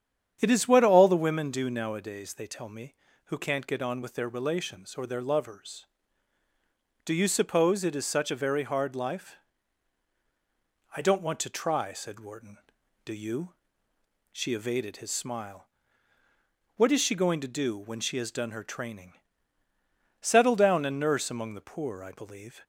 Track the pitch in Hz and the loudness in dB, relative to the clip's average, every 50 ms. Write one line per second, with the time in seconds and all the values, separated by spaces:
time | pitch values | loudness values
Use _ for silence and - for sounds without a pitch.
0 | _ _ _ _ _ _ _ _ - 208 247 220 - - 247 247 240 214 185 180 | _ _ _ _ _ _ _ _ 2 4 4 2 6 6 8 8 10 10 10 10
1 | 190 190 185 170 160 160 156 160 151 143 127 131 131 127 120 117 113 110 107 107 | 10 10 8 4 4 2 2 0 -2 -2 -2 -2 -2 -2 -2 -2 -2 -4 -4 -6
2 | 95 107 101 101 101 - - - 110 101 - - 127 107 104 113 117 143 _ _ | -8 -8 -10 -10 -12 -12 -10 -12 -10 -12 -10 -12 -12 -14 -12 -14 -16 -16 _ _
3 | _ _ _ _ _ _ 160 - - - 143 139 127 - 139 123 131 123 123 127 | _ _ _ _ _ _ -8 -6 -2 -2 -2 -2 -2 -4 -4 -2 -2 -4 -4 -6
4 | 123 120 - - 123 120 113 123 127 147 165 180 - - - 92 95 - - 139 | -8 -8 -6 -6 -6 -4 -4 -4 -2 -2 -2 -2 -4 -8 -12 -14 -18 -14 -10 -10
5 | 127 120 123 123 123 131 147 151 127 120 104 98 _ - - - - _ _ _ | -8 -6 -6 -6 -2 0 0 0 0 -2 -18 -18 _ -18 -18 -18 -20 _ _ _
6 | _ _ _ _ _ _ _ _ _ _ _ _ _ _ _ _ _ _ _ _ | _ _ _ _ _ _ _ _ _ _ _ _ _ _ _ _ _ _ _ _
7 | _ - 165 165 196 190 - - 202 - - 170 165 170 208 202 180 170 143 143 | _ -2 0 2 2 2 2 0 0 2 4 4 4 4 4 2 -2 -4 -4 -2
8 | 123 - - 147 151 - 156 123 143 139 139 147 139 120 143 135 139 139 131 127 | -6 0 0 0 0 0 -4 -2 -2 -2 0 -2 -2 -2 -2 -2 -2 -4 -4 -4
9 | 123 127 160 185 - - - _ _ _ _ _ _ _ _ _ _ _ _ _ | -4 -4 -6 -8 -10 -18 -20 _ _ _ _ _ _ _ _ _ _ _ _ _
10 | _ _ _ _ _ _ _ _ _ _ _ _ _ _ _ _ _ _ - - | _ _ _ _ _ _ _ _ _ _ _ _ _ _ _ _ _ _ -10 -2
11 | 143 185 196 185 175 156 160 - - - - - - 170 160 139 107 98 98 - | 2 2 2 2 0 -6 -4 -4 -6 -8 -8 -4 -2 0 0 0 -2 -4 -8 -12
12 | - 117 104 107 107 104 107 113 113 104 101 - _ _ _ _ _ _ _ _ | -12 -12 -12 -12 -12 -14 -14 -14 -16 -20 -20 -20 _ _ _ _ _ _ _ _
13 | _ - 110 107 107 110 113 139 175 180 _ _ _ _ _ _ _ _ _ _ | _ -10 -10 -8 -4 -4 -4 -4 -4 -8 _ _ _ _ _ _ _ _ _ _
14 | _ _ _ _ _ _ _ - - 139 120 107 104 123 120 127 110 104 - - | _ _ _ _ _ _ _ -8 -4 -4 -4 -4 -2 -2 -2 -2 -4 -6 -12 -12
15 | 117 104 - - - 131 120 117 107 101 98 92 - _ _ _ _ _ _ _ | -10 -6 -6 -6 -6 -6 -8 -8 -10 -12 -16 -20 -20 _ _ _ _ _ _ _
16 | _ _ _ _ _ _ _ _ _ _ _ _ _ _ _ - 220 269 294 247 | _ _ _ _ _ _ _ _ _ _ _ _ _ _ _ 2 4 4 4 2
17 | - - 214 170 185 180 170 156 139 127 123 147 143 123 107 101 101 110 113 117 | 2 -2 0 2 2 2 2 0 -4 -6 -4 -2 -2 -2 -2 -4 -8 -10 -8 -6
18 | 113 - - 127 120 110 _ 131 120 113 107 113 101 - - - 123 117 110 95 | -6 -4 -4 -4 -6 -4 _ -6 -6 -6 -8 -10 -12 -10 -10 -10 -10 -10 -10 -14
19 | 90 90 - _ _ _ _ _ _ _ _ _ _ _ _ _ _ _ _ _ | -18 -20 -20 _ _ _ _ _ _ _ _ _ _ _ _ _ _ _ _ _
20 | _ _ _ _ - - - 226 240 247 240 196 202 196 185 160 143 139 139 139 | _ _ _ _ -4 6 6 6 6 6 6 6 6 6 6 2 0 -2 -2 0
21 | 147 156 147 127 - - 123 117 113 110 104 98 _ - - 170 151 131 101 92 | 0 2 2 0 -2 -6 -6 -8 -8 -8 -10 -14 _ -14 -10 -8 -8 -8 -8 -10
22 | 95 95 95 - 110 98 101 98 101 117 - - - | -14 -16 -14 -16 -16 -16 -16 -16 -18 -18 -18 -20 -20